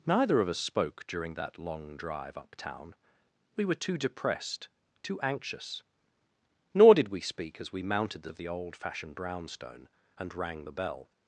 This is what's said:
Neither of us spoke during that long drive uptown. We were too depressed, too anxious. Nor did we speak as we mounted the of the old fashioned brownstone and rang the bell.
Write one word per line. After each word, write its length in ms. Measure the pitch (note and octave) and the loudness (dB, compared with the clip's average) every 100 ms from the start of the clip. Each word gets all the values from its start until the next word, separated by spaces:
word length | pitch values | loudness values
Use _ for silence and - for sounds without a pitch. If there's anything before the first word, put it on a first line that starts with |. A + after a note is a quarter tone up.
Neither 340 | - G3 C4+ C#3 | 4 4 6 4
of 100 | F2+ | 4
us 80 | E2+ | 0
spoke 480 | - - D#2 - - | -2 0 0 -4 -8
during 280 | F2 E2 | -6 -6
that 240 | E2 E2 - | -6 -8 -8
long 360 | E2+ D#2+ D2+ | -8 -8 -10
drive 420 | D2 E2 D2+ C#2 D2+ | -10 -8 -8 -8 -12
uptown. 580 | C#2 - - C2 D#2+ - _ _ _ _ _ | -16 -12 -10 -10 -14 -18 _ _ _ _ _
We 100 | - | -4
were 100 | G3 | -2
too 220 | D#3+ - E3+ | 0 -2 0
depressed, 680 | C3+ - B2+ - - - - _ _ _ | -2 0 -2 -2 -4 -10 -14 _ _ _
too 160 | - F#3+ | -8 -2
anxious. 640 | C3+ C#3 - - - - _ _ _ _ _ _ _ _ _ | -2 -2 -6 -10 -10 -12 _ _ _ _ _ _ _ _ _
Nor 220 | F#3 A3 | 10 12
did 140 | F#3 G#2+ | 12 6
we 120 | F#2+ | -4
speak 400 | - - E2 - | -6 -8 -8 -8
as 120 | - | -8
we 100 | F#2+ | -6
mounted 400 | F#2 G#2 G#2+ E2 | 0 0 0 -6
the 80 | D#2+ | -12
of 80 | D#2+ | -8
the 120 | E2+ | -6
old 280 | F2 F2 - | -6 -6 -8
fashioned 400 | F2+ - D#2+ D2 | -8 -8 -12 -8
brownstone 720 | F2+ F2+ E2 - B1 A#1+ - _ _ - | -6 -6 -8 -12 -14 -14 -20 _ _ -10
and 160 | F#2 | -8
rang 320 | F2+ F2 D#2 | -4 -6 -6
the 80 | D2+ | -8
bell. 360 | D2+ F#2 C2+ C2 _ | -6 -4 -6 -14 _